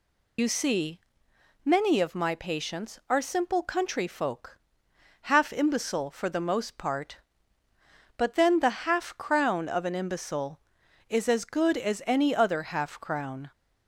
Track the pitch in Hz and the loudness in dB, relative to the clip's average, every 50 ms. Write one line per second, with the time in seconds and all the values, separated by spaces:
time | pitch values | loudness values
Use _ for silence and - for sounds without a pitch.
0 | _ _ _ _ _ _ _ - 233 226 - - - 285 233 185 156 156 165 _ | _ _ _ _ _ _ _ -2 0 0 0 -2 0 0 0 0 -2 -4 -8 _
1 | _ _ _ _ _ _ _ _ _ _ _ _ _ 277 339 392 440 415 320 202 | _ _ _ _ _ _ _ _ _ _ _ _ _ 4 4 4 6 4 4 4
2 | 175 165 - 180 170 165 165 - - 180 160 156 - - 170 165 214 - - - | 4 2 0 -2 0 0 -2 -4 -4 -4 -4 -4 -4 -6 -6 -8 -8 -10 -14 -20
3 | _ _ 247 277 262 - - 359 349 - 381 359 339 - - 359 370 - - 254 | _ _ 0 0 0 -2 -2 -2 -2 0 -2 -2 -2 0 -2 -2 -2 -2 -2 -4
4 | 180 175 - - 160 139 117 _ - - - _ _ _ _ _ _ _ _ _ | -4 -4 -4 -4 -4 -4 -4 _ -14 -20 -20 _ _ _ _ _ _ _ _ _
5 | _ _ _ _ - - 269 294 294 - - - 285 302 - - - - - 160 | _ _ _ _ -2 2 4 4 4 2 -2 0 0 2 2 0 -2 -2 -4 -4
6 | 139 143 - - - 185 165 175 175 175 185 226 226 - _ - - 156 139 139 | -4 -6 -6 -4 -4 -4 -2 -2 -2 0 -2 -2 -2 -6 _ -8 -4 -4 -4 -4
7 | 151 - - - _ _ _ _ _ _ _ _ _ _ _ _ _ _ _ - | -6 -10 -16 -20 _ _ _ _ _ _ _ _ _ _ _ _ _ _ _ -20
8 | _ _ _ - 233 233 - - 330 349 349 339 285 247 220 - - 330 339 349 | _ _ _ -2 -2 0 4 4 6 6 6 6 4 2 0 0 0 0 0 0
9 | - - - - - - 302 302 294 254 190 170 165 - - 180 175 180 180 180 | 0 -8 -14 -14 -2 0 2 2 4 2 2 0 -2 -2 -2 -2 -2 -2 -2 -2
10 | 185 180 185 170 - - 160 147 139 139 156 _ _ _ _ _ _ _ _ _ | -2 -4 -4 -6 -6 -4 -4 -4 -4 -6 -8 _ _ _ _ _ _ _ _ _
11 | _ _ 214 226 - 240 233 226 - - - 302 320 330 330 254 - 208 208 202 | _ _ -2 0 2 2 0 0 -2 -4 0 2 2 2 2 2 0 -2 -4 -2
12 | - - 254 269 294 285 262 - 233 196 175 156 156 - 180 156 147 - - - | 0 0 2 4 4 2 4 4 4 4 2 -2 -4 -4 -2 -2 -2 -4 -6 -16
13 | - - 156 147 143 135 131 131 143 139 _ _ _ _ _ _ _ | -6 -4 -4 -4 -4 -6 -8 -10 -14 -16 _ _ _ _ _ _ _